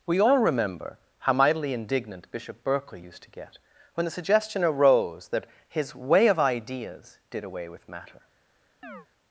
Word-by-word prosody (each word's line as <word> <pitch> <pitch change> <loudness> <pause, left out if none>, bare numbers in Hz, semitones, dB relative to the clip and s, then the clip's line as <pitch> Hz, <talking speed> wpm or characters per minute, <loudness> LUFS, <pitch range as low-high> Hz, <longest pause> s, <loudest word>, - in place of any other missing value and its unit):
We 175 +1 0
all 255 +7 +6
remember 105 - -1 0.2
how 135 - +1
mightily 140 +1 +2
indignant 110 -5 -5
Bishop - - -11
Berkeley 135 -8 -3
used 90 +1 -18
to - - -22
get - - -16 0.4
when 170 - -2
the 170 - -4
suggestion 200 +4 0
arose 145 -5 +3
that - - -4 0.2
his 150 -5 -5
way 130 - +4
of 200 -6 +3
ideas 130 -3 -3
did - - -8
away 85 -1 -9
with 85 - -18
matter. - - -15
135 Hz, 155 wpm, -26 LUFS, 120-170 Hz, 0.4 s, all